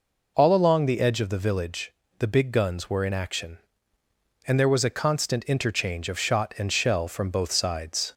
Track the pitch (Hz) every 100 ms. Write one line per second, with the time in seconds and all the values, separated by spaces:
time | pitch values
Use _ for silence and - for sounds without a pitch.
0 | _ _ _ - 151 190 175 160 139 123
1 | 123 113 101 98 104 95 87 - - _
2 | _ _ 110 135 131 117 98 90 - 98
3 | 98 95 92 - 85 82 _ _ _ _
4 | _ _ _ _ - 131 135 135 120 -
5 | 151 151 - 120 - 135 117 - 95 85
6 | 82 92 - 113 107 - 101 - - 92
7 | 85 - 98 95 90 - 90 82 82 -
8 | -